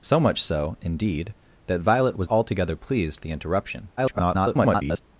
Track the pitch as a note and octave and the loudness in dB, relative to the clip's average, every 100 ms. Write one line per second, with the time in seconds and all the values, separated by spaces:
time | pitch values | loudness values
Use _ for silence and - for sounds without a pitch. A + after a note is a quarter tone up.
0 | - D#3 B2+ - - D#2 D2+ - E2+ E2 | 2 4 4 2 -2 -2 -2 -4 -6 -2
1 | G#2+ D2+ F#2 - _ _ - F2+ F2 A#2+ | 0 -2 -6 -12 _ _ -4 0 4 4
2 | C3 - F2 A2 A2+ F#2+ E2+ D#2+ - A#2 | 2 0 0 2 2 -2 -2 -4 -4 -2
3 | D#2+ - E2 D#2 D#2+ F#2+ - - G#2+ - | -2 -4 -8 -8 -2 -2 -2 -14 -12 -4
4 | C3 - F2+ F#2 F#2+ - - G2+ D2 E3+ | -2 0 0 2 2 4 4 2 0 -6
5 | _ | _